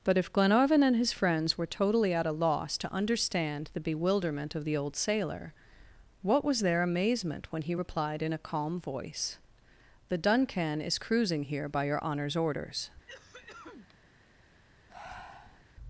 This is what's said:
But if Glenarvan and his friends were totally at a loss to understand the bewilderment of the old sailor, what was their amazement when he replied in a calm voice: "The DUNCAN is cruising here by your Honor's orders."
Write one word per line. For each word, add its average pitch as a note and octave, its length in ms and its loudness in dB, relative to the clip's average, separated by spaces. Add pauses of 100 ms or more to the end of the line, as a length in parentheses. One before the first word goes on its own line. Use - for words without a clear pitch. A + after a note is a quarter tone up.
But F#3 140 4
if F3+ 160 0
Glenarvan B3 480 6
and C4 140 6
his A#3 160 2
friends D#3+ 460 2
were E3+ 100 -2
totally G#3 460 2
at E3 120 0
a D#3+ 60 0
loss D#3 460 0
to - 160 -6
understand F3 800 0
the - 60 -4
bewilderment D#3+ 760 0
of D3+ 100 -4
the D3+ 100 0
old C#3+ 200 -2
sailor, F#3+ 580 -2 (720)
what A3+ 220 2
was C4+ 160 0
their F3 220 2
amazement F3+ 680 0
when D#3+ 140 -4
he E3+ 120 -2
replied D#3 480 -4
in D#3+ 100 -2
a D#3+ 140 -6
calm D#3+ 340 -4
voice: - 600 -8 (680)
"The F3+ 100 -2
DUNCAN F3 640 2
is - 180 -4
cruising F#3+ 420 0
here C#3+ 260 -4
by C#3+ 180 -2
your D3 180 0
Honor's D3 320 -2
orders." - 560 -4 (3000)